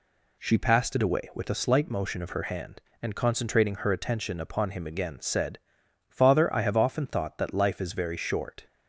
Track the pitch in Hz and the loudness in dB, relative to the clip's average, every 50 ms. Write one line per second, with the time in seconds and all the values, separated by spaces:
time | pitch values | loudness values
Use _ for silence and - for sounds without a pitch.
0 | _ _ _ _ _ _ _ _ - - 117 104 - 120 117 120 - - - 123 | _ _ _ _ _ _ _ _ 0 0 2 2 4 4 4 4 2 2 2 4
1 | 113 90 85 - - - - - - - 104 - - - 120 143 147 - 117 101 | 4 4 2 -2 -2 -6 -8 -8 -4 -4 -4 -2 2 2 2 2 2 0 -4 -4
2 | 98 - - 90 87 82 - 82 - - 92 87 65 - - - _ _ _ _ | -4 -4 -4 -6 -6 -4 -4 -6 -4 -4 -6 -8 -8 -12 -14 -20 _ _ _ _
3 | - 113 101 - - 120 117 - 117 110 - 117 107 104 101 - - 104 95 87 | -8 -6 -4 0 0 0 2 0 -4 2 4 4 4 4 0 -2 0 0 0 0
4 | - - 120 110 - - 92 82 80 - - 107 107 95 95 101 82 78 80 87 | 0 -4 -4 -4 -4 -6 -6 -6 -6 -4 -2 -2 -2 -2 -4 -6 -8 -6 -4 -4
5 | 92 82 71 - - - - 101 80 71 - - _ _ _ _ _ _ _ _ | -4 -4 -6 -8 -8 -2 -2 -2 -2 -2 -6 -12 _ _ _ _ _ _ _ _
6 | _ _ _ - 131 131 139 151 165 - - 113 104 110 104 110 113 131 - - | _ _ _ 4 6 6 6 6 4 2 0 0 0 2 2 2 2 2 0 -4
7 | 143 - - 95 78 76 _ - 95 71 - 98 101 104 - - 98 87 - 92 | -6 -2 -2 -4 -4 -4 _ -4 -6 -2 0 2 2 2 0 -2 -6 -6 -4 -4
8 | 87 85 85 82 - - 101 82 78 - _ - - _ _ _ _ | -4 -4 -4 -6 -4 -2 -2 -4 -4 -6 _ -18 -20 _ _ _ _